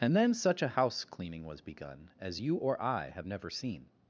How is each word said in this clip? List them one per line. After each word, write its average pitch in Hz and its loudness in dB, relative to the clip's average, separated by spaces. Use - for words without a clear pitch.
And 127 6
then 233 6
such 180 2
a 139 2
house 127 2
cleaning 82 -8
was 78 -10
begun 73 -12
as 92 -6
you 151 2
or 131 0
I 104 -2
have 87 -8
never 92 -6
seen. 82 -6